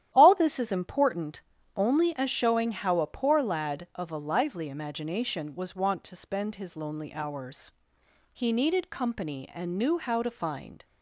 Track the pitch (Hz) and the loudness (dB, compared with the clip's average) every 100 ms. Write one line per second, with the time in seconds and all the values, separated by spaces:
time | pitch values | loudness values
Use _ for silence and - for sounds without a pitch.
0 | _ 254 311 392 320 - 233 185 175 - | _ 10 10 10 2 2 -2 -2 -2 2
1 | 277 175 151 - _ _ _ - 208 285 | 2 2 -6 -8 _ _ _ 0 2 4
2 | 339 302 269 - 233 226 226 196 196 175 | 2 0 -2 0 2 2 0 -2 0 2
3 | 151 - 269 302 240 160 151 147 175 - | 0 -2 2 2 2 0 -2 -4 -8 -10
4 | 170 156 147 180 294 180 151 139 151 147 | -6 -6 0 0 0 -4 -6 -6 -8 -6
5 | 156 190 240 170 151 156 180 185 196 190 | -4 -4 -4 -6 -6 -8 -8 -2 -2 -2
6 | - 180 - 196 208 208 185 156 151 151 | -8 -16 -6 -4 -4 -6 -10 -8 -6 -6
7 | 151 151 151 143 127 - - _ _ _ | -8 -8 -6 -6 -10 -14 -20 _ _ _
8 | _ _ _ - 233 226 294 370 - - | _ _ _ -4 -2 2 2 0 -2 -4
9 | 240 226 160 139 135 - 175 180 254 330 | -4 -2 -6 -6 -10 -8 -4 0 0 0
10 | - 233 233 - 165 139 113 - - _ | 0 -2 -2 -4 -4 -4 -10 -18 -20 _